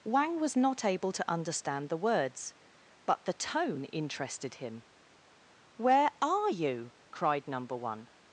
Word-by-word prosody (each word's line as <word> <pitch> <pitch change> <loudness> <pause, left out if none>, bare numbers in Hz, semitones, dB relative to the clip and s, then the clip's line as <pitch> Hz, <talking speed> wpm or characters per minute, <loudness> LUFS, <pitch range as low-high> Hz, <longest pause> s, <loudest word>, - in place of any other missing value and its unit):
Wang 290 +8 +2
was 305 -4 0
not 260 0 +3
able 190 -2 +1
to 190 - -2
understand 160 -4 -2
the 165 0 -3
words, 225 +1 0 0.5
but - - +1
the - - 0
tone 305 - -1
interested 140 -3 -5
him. 115 -3 -10 0.9
"Where 265 +5 +6
are 390 +8 +3
you?" 130 - -1 0.2
cried 150 -4 0
Number 125 -1 -5
One. 115 -1 -7
165 Hz, 135 wpm, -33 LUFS, -, 0.9 s, Where